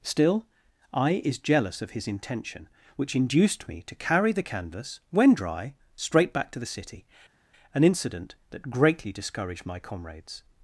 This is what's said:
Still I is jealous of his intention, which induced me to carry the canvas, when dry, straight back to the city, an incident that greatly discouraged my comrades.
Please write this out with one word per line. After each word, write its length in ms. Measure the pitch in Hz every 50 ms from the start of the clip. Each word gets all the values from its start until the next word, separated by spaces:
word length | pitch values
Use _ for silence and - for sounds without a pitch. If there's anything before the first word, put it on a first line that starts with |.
| _
Still 440 | - - - 151 165 196 220 - _ _ _ _ _ _ _ _ _ -
I 280 | 131 131 151 180 208 -
is 140 | 156 127
jealous 440 | - - - 147 151 110 92 - -
of 100 | 110 104
his 160 | - 113 -
intention, 640 | 110 101 98 - - 131 110 - - - - 78 _ _ _ _ _ _
which 200 | - - - -
induced 520 | 127 131 117 127 156 202 202 - - -
me 140 | - 78 85 -
to 120 | - -
carry 360 | _ - - 160 180 208 220
the 120 | 208 190 175
canvas, 560 | - - 95 87 85 80 98 127 - - - _ _
when 240 | - 196 254 277 240
dry, 400 | - 98 85 82 82 98 139 - _ _ _ _
straight 360 | - - - - 160 180 -
back 180 | _ 139 - -
to 60 | - 127
the 80 | 120
city, 400 | - - - - - - - _ _ _ - - _ _ _ _ _ _ _ _ _ -
an 80 | 135
incident 520 | 156 175 190 - - 123 - 87 87 - - _ _ _
that 200 | - 90 - 131
greatly 400 | 120 123 143 156 165 - - 107
discouraged 560 | 95 - - - - - 98 90 90 - -
my 120 | 92 90 95
comrades. 640 | - - 104 90 85 80 80 78 - - - - _ _ _ _